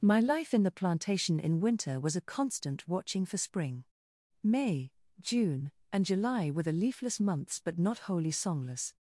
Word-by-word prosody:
My 210 +1 +8
life 290 +3 +3
in 225 - +7
the 190 - +4
plantation 180 -1 +1
in 165 +1 +1
winter 205 - +1
was 155 +4 0
a 180 - -2
constant 170 - -3
watching 185 +1 -1
for 190 - -5
spring. 140 -10 -3 0.6
May, 210 - +2 0.3
June, 175 - 0 0.2
and 195 -1 +2
July 195 - +1
were 170 +3 0
the 160 -1 -1
leafless 235 +5 0
months, 190 -8 0
but 170 0 -5
not 210 +6 +2
wholly 170 -5 0
songless. 145 -7 -2
185 Hz, 165 wpm, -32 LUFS, 155-215 Hz, 0.6 s, My